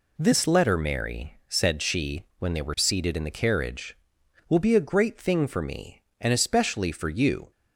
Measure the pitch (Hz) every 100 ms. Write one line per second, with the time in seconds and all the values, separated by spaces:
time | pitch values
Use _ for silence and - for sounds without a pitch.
0 | _ - 170 247 - 175 147 87 76 67
1 | 55 58 - - _ - 87 76 - 92
2 | 71 71 - _ 90 82 73 76 - 98
3 | 85 80 76 - 117 95 64 62 - -
4 | _ _ _ _ _ 170 214 226 143 190
5 | 220 - - 170 139 90 71 - - -
6 | _ _ 117 120 - 233 226 - 90 78
7 | 80 85 135 69 - _ _